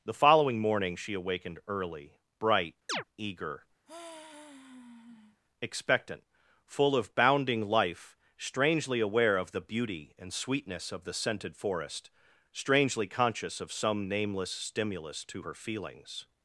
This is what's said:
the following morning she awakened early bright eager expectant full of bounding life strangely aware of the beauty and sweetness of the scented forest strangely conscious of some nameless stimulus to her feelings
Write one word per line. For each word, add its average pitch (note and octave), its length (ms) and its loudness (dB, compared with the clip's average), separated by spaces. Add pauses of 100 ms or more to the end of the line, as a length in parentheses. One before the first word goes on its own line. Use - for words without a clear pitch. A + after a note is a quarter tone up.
the A2+ 120 -8
following C#3+ 420 6
morning G#2 380 2
she - 180 -8
awakened F2+ 540 -4
early E2+ 500 -6 (220)
bright G2+ 340 4 (440)
eager F2 460 -8 (2000)
expectant - 640 0 (420)
full C#3+ 320 4
of A#2 200 0
bounding B2 500 4
life G2+ 500 0 (220)
strangely C3+ 640 0
aware G#2+ 360 4
of F2+ 140 -2
the - 100 -6
beauty F#2+ 560 -6
and F2+ 160 -12
sweetness A2+ 600 -6
of F2+ 140 -10
the F2 80 -8
scented G2+ 420 -4
forest F2 560 -6 (400)
strangely C3+ 560 2
conscious A2+ 520 -2
of F2 120 -8
some G#2 360 0
nameless G2+ 440 -2
stimulus F#2 720 -6
to - 180 -10
her D#2+ 140 -8
feelings E2 720 -10 (180)